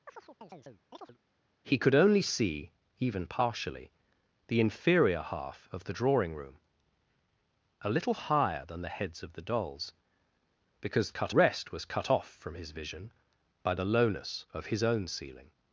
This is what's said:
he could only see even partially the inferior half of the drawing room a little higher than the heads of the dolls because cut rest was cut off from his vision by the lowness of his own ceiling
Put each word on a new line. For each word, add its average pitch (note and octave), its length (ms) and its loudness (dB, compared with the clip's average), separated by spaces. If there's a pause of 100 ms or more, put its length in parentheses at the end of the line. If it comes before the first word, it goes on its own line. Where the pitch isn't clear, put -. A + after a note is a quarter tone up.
(1700)
he B2+ 140 4
could C3 160 6
only G3 260 8
see D#2 480 -2 (300)
even G2+ 260 -2
partially D#2+ 640 -4 (560)
the A2+ 140 2
inferior A2 640 4
half C#2 500 -8
of F2+ 140 -10
the F#2+ 80 -6
drawing A2+ 420 2
room C#2 220 -12 (1200)
a G#2 80 -2
little F3 240 -2
higher G#2 520 0
than E2 160 -8
the E2+ 140 -8
heads F2 260 -6
of E2+ 120 -14
the E2 80 -12
dolls E2+ 500 -6 (880)
because G#2+ 300 0
cut - 260 -4
rest - 380 4
was E2 120 -8
cut - 260 -4
off - 180 2
from - 260 -12
his E2 160 -10
vision D#2 420 -12 (500)
by F#2 120 0
the F#2 100 -2
lowness G#2 680 0
of D#2+ 120 -8
his A2 180 -2
own A2+ 240 0
ceiling C2+ 420 -12 (240)